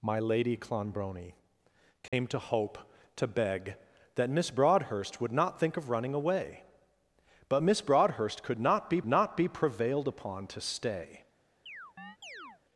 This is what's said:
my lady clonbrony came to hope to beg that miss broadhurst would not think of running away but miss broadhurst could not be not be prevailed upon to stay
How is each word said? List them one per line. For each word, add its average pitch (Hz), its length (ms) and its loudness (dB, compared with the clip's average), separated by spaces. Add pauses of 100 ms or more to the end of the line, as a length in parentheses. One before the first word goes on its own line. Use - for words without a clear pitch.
my 110 180 0
lady 113 380 2
clonbrony 98 760 -6 (680)
came 127 240 0
to 127 120 -2
hope 107 380 -2 (380)
to 131 120 0
beg 98 480 -2 (400)
that 123 140 2
miss 160 220 0
broadhurst 131 720 2
would 113 100 -2
not 160 280 0
think 160 180 0
of 147 120 -6
running 120 240 0
away 151 500 -2 (880)
but 143 140 4
miss 208 180 4
broadhurst 139 640 2
could 120 160 -2
not 180 300 4
be 170 160 2
not 170 300 4
be 175 120 2
prevailed 135 600 0
upon 98 400 -6
to - 140 -10
stay - 600 -6 (1500)